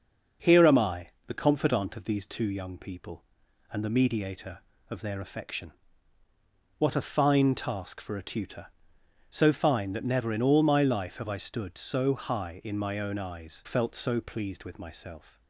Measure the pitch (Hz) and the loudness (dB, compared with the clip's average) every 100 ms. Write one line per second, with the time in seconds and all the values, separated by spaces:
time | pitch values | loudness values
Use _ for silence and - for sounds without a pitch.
0 | _ _ _ _ - 175 165 131 101 87 | _ _ _ _ 6 8 10 8 4 -4
1 | 90 _ - - 147 147 151 107 98 110 | -12 _ -14 0 0 2 2 2 0 -6
2 | 101 104 - - 107 98 92 90 - 90 | -4 -4 -6 -4 -4 -2 -8 -10 -12 -12
3 | - 82 _ _ _ _ _ 107 107 120 | -12 -14 _ _ _ _ _ -4 0 2
4 | 127 110 95 92 95 87 _ _ _ 104 | 2 0 -6 -8 -12 -14 _ _ _ -8
5 | 107 98 92 110 - - 85 _ _ _ | -6 -6 -8 -10 -8 -10 -10 _ _ _
6 | _ _ _ _ _ _ _ _ 151 143 | _ _ _ _ _ _ _ _ 0 0
7 | - - 143 143 135 127 - 104 90 - | -2 2 4 6 4 2 -4 -6 -8 -14
8 | - 101 - 113 98 - - _ _ _ | -8 -8 -6 -6 -6 -10 -18 _ _ _
9 | _ _ _ - 156 147 156 123 98 101 | _ _ _ 4 4 6 2 2 0 -2
10 | 123 127 113 110 127 151 156 143 139 110 | 0 0 0 0 4 6 6 4 4 0
11 | 90 - 107 98 - 120 95 - - 135 | -4 -8 -6 -6 -6 -6 -6 -8 -4 0
12 | 135 135 - 117 87 85 110 104 101 104 | 0 -2 -4 -4 -4 -8 -6 -4 -2 -4
13 | 101 101 92 85 80 - - 127 117 - | -4 -4 -6 -8 -12 -16 -4 -2 -2 -4
14 | - 120 - 113 101 92 92 - 85 - | -2 -2 -4 -6 -6 -8 -12 -12 -12 -12
15 | 92 80 - _ | -12 -14 -18 _